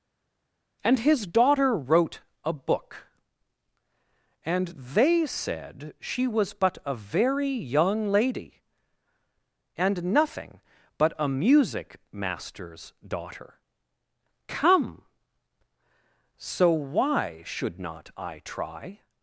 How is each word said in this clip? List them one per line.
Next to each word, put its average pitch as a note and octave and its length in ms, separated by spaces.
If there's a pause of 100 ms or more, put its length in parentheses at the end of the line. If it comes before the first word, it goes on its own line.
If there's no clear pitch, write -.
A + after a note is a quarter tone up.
(840)
And A#3 180
his A#3+ 260
daughter C4 500
wrote D#3 440 (240)
a D#3+ 80
book, - 540 (1400)
and F3+ 240
they A3 580
said F2+ 720
she - 280
was G#3+ 260
but - 320
a C#3 100
very B3 560
young G3 580
lady, G3+ 520 (1160)
and F#3 260
nothing F3 580 (360)
but D#3+ 220
a D3 100
music C#3 720 (120)
master's F2+ 840 (140)
daughter; F2 520 (880)
come D4 580 (1400)
so - 300
why D3 760
should F2 360
not D#2+ 340
I F2 240
try F2 640 (220)